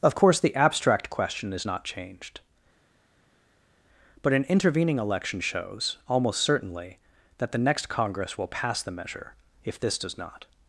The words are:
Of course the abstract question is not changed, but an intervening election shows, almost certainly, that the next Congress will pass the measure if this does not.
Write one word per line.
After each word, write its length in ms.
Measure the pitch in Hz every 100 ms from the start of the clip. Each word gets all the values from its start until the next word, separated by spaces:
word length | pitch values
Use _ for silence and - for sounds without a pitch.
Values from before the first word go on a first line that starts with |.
Of 120 | 156
course 240 | - 196 165
the 160 | 160
abstract 540 | 135 151 - - 107 -
question 440 | - 95 - 104
is 140 | 92
not 200 | 101 90
changed, 560 | - - 92 92 - - _ _ _ _ _ _ _ _ _ _ _ _ _ _ _ _ _ -
but 120 | 147
an 120 | 135
intervening 540 | 135 190 185 151 170 135
election 420 | 104 92 - 98
shows, 560 | - 90 90 101 - - -
almost 340 | 127 123 -
certainly, 580 | - 147 98 87 90 - _ _ _ -
that 120 | 120
the 60 | 117
next 300 | 127 147 -
Congress 520 | - 107 98 90 -
will 100 | 92
pass 360 | - 120 113
the 80 | -
measure 440 | 90 85 - - - _ _
if 160 | - -
this 180 | 117 -
does 200 | 92 -
not. 280 | 85 - - _